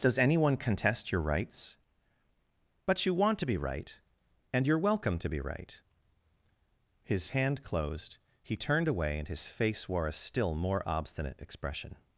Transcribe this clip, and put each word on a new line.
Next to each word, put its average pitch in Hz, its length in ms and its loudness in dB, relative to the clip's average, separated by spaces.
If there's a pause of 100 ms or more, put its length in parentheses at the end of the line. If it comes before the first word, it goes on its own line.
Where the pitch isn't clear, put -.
"Does 127 160 4
anyone 143 400 4
contest - 540 0
your 87 100 2
rights? 78 560 -2 (1080)
But 190 180 2
you 185 80 4
want 202 240 4
to - 80 -2
be 117 100 2
right, 69 460 -6 (500)
and 127 140 2
you're 160 200 4
welcome 202 340 2
to - 100 -4
be 76 100 -2
right." - 400 -8 (1200)
His 98 260 -2
hand 135 360 0
closed, 78 540 -4 (240)
he - 140 -4
turned 160 320 0
away, 78 320 0
and 76 80 -6
his 82 200 -4
face - 420 -2
wore 87 180 0
a 76 60 -2
still 95 420 -2
more 92 320 0
obstinate 78 540 -4
expression. - 580 -10 (180)